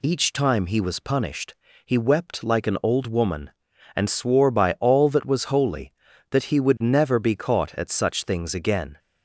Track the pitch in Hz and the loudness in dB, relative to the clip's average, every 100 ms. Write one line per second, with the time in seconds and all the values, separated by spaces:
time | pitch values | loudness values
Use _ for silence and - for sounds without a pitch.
0 | 147 170 - - 143 117 90 110 90 - | -2 -2 -2 0 0 0 0 -2 -2 -6
1 | - 139 90 - - _ _ _ _ 123 | -4 -4 -4 -8 -14 _ _ _ _ 0
2 | 113 151 175 - 113 113 107 98 110 127 | 2 0 -2 -8 -2 0 0 -2 0 -2
3 | 120 113 110 78 71 _ _ _ - - | 0 0 0 -2 -10 _ _ _ -8 -4
4 | 101 - 120 131 139 113 92 - 120 135 | -2 -2 2 4 4 4 2 2 2 4
5 | 147 139 - 131 - 139 127 73 69 _ | 4 2 0 -4 0 0 0 -4 -12 _
6 | _ _ _ 135 - 147 135 123 117 139 | _ _ _ -2 0 2 2 2 2 2
7 | 151 120 113 101 - 110 76 - 85 - | 2 2 0 -2 0 0 0 -6 -8 -2
8 | 95 - - 90 82 87 80 101 71 71 | -2 -2 -4 -4 -4 -4 -2 -2 -4 -14
9 | _ _ | _ _